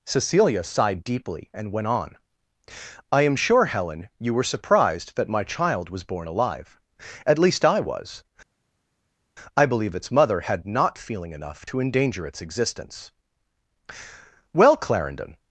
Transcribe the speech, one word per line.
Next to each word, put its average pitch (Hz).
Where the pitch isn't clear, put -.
Cecilia 139
sighed 98
deeply 123
and 107
went 107
on. 107
"I 139
am 147
sure, 233
Helen, 87
you 117
were 123
surprised 120
that 110
my 107
child 101
was 92
born 85
alive; 90
at 151
least 170
I 175
was. 65
I 147
believe 110
its -
mother 123
had 90
not 120
feeling 87
enough 76
to 127
endanger 127
its -
existence. -
Well, 254
Clarendon 80